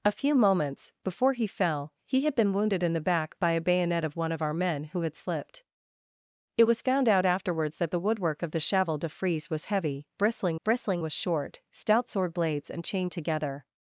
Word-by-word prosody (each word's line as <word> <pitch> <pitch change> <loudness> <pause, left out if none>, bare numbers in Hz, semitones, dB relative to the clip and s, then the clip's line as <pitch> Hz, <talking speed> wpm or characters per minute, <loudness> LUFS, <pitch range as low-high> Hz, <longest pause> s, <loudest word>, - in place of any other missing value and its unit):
A 205 - +4
few 280 +7 0
moments 190 - +2
before 255 +9 +2
he 240 -3 -1
fell 155 -7 -2
he 265 +2 +1
had 305 - +2
been 215 -6 +2
wounded 200 -2 +1
in 170 -2 +1
the 165 0 -3
back 165 -3 0
by 170 -3 +3
a 165 0 +1
bayonet 175 -1 +1
of 155 -2 -3
one 165 -1 -2
of 165 -1 -4
our 150 -1 0
men 165 -3 -1
who 170 +3 -4
had 160 -2 -3
slipped. - - -5 0.9
It 230 - +9
was 230 0 +4
found 260 0 +2
out 190 -4 +5
afterwards 175 -4 0
that 170 -2 -1
the 175 - 0
woodwork 180 -6 -1
of 170 - -2
the 165 - -2
cheval 170 -1 +2
de 165 +2 -4
frise 165 0 -2
was 155 0 -1
heavy, 150 -8 -2
bristling 200 -5 +1
bristling 215 -5 +1
with 160 -2 -2
short, 160 -5 -1
stout 235 +3 +2
sword 185 -5 -1
blades 160 -4 -1
and 170 - -7
chained 185 -1 -1
together. 150 -4 -3
175 Hz, 215 wpm, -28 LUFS, 160-200 Hz, 0.9 s, It